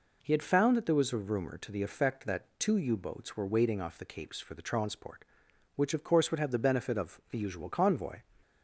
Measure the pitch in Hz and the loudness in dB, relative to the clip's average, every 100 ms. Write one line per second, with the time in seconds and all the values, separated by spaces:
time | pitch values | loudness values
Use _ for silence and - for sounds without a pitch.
0 | _ _ - 147 - 180 226 240 214 151 | _ _ 0 0 4 4 6 4 4 2
1 | 135 117 98 104 78 78 - 101 101 - | 2 -2 -2 -2 -2 -8 -8 -4 -4 0
2 | 135 - - 92 _ _ - 214 135 107 | 0 0 -4 -4 _ _ 0 0 0 -2
3 | 87 85 - - 98 110 117 104 85 - | -2 -8 -10 -6 0 2 2 0 -4 -8
4 | - - 78 - - 80 - 117 107 - | -12 -10 -10 -12 -14 -12 -4 -2 -2 -6
5 | - - - _ _ _ _ - 143 156 | -14 -16 -20 _ _ _ _ -4 -2 -2
6 | - 170 - 151 147 120 131 131 - 107 | 4 4 4 -2 0 2 2 2 0 -2
7 | 85 - _ 120 101 87 87 - 196 139 | -2 -10 _ -4 -4 -6 -6 2 2 2
8 | 82 - _ _ _ _ | -4 -10 _ _ _ _